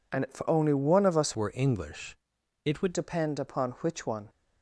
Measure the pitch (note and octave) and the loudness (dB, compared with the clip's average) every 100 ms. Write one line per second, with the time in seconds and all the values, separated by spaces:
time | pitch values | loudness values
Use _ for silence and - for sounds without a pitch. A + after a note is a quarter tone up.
0 | _ C3+ C3 - - D#3+ D3+ C#3 C#3+ F#3 | _ -6 -6 -4 0 2 4 2 4 4
1 | G3 D#3+ D3 G#2+ G#2 - C3+ G#2+ D2+ - | 6 4 0 -2 -4 0 0 0 -4 -10
2 | - - _ _ _ _ D3 D3+ F#3+ F3 | -16 -18 _ _ _ _ -4 -2 -2 -4
3 | D#3+ E3+ D#3 C#3+ C3 - B2+ B2+ E3 - | -4 -2 -2 -2 -4 -2 -4 -2 -6 -4
4 | - G#2+ G#2 _ _ _ | -6 -6 -8 _ _ _